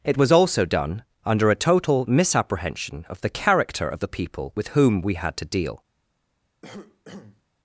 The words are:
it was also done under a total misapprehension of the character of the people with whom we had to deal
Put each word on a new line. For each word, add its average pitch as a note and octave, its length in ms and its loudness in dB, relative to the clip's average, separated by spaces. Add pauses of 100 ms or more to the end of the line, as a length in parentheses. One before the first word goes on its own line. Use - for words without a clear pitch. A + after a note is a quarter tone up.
it C#3 140 -2
was C3+ 140 4
also E3 340 4
done E2 380 -2 (220)
under G#2+ 260 4
a G#2 40 4
total D#3 520 2
misapprehension G2+ 1000 -2
of - 140 -14
the - 80 -4
character - 580 0
of D#2 140 -6
the - 80 -4
people - 480 -8
with - 140 -6
whom A#2+ 320 4
we G2 140 -2
had E2 220 -6
to - 80 -8
deal D2+ 320 -4 (1900)